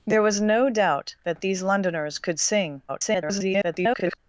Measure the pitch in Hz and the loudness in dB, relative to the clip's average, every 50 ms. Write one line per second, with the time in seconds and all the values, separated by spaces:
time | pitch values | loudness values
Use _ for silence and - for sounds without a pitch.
0 | _ 214 214 220 208 214 202 202 208 214 214 233 254 277 226 220 196 175 143 139 | _ 2 2 4 4 4 2 2 2 2 4 4 2 2 2 2 2 2 2 0
1 | - - - _ _ 175 165 - - 190 190 185 185 190 196 202 190 180 170 160 | -2 -8 -16 _ _ -6 -4 -2 -2 -2 -2 -2 0 0 0 2 0 0 -2 -2
2 | 151 151 147 - - 175 165 156 - - 214 208 185 156 143 135 _ - - - | -6 -6 -8 -6 -4 -4 -2 -2 0 0 0 0 0 -2 -6 -12 _ -10 -8 -6
3 | - - 214 185 - - 202 196 185 190 190 196 202 175 160 - 180 226 254 - | -2 -2 -2 -2 -2 -2 -4 -2 -2 0 0 0 0 -2 -2 0 0 0 0 0
4 | 185 175 - _ _ | -2 -4 -4 _ _